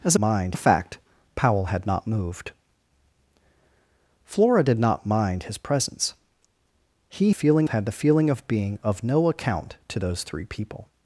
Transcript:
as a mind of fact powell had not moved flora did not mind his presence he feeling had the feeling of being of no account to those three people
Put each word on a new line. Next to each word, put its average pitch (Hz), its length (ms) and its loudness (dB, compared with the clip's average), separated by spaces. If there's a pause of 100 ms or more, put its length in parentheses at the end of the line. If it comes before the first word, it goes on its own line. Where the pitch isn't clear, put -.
as 170 120 2
a 202 40 4
mind 95 360 0
of - 80 -8
fact - 400 2 (360)
powell 104 300 2
had 92 220 -4
not 95 200 -2
moved 98 440 -6 (1700)
flora 220 400 2
did 123 160 2
not 113 280 2
mind 101 360 0
his - 140 -12
presence - 560 -4 (960)
he 202 240 0
feeling 156 380 2
had 107 160 -2
the 113 60 -4
feeling 151 380 2
of 131 180 -2
being 101 360 -2
of 104 200 -2
no 156 260 2
account - 480 -4 (120)
to - 100 -6
those 90 240 -4
three 85 220 -10
people - 420 -12 (180)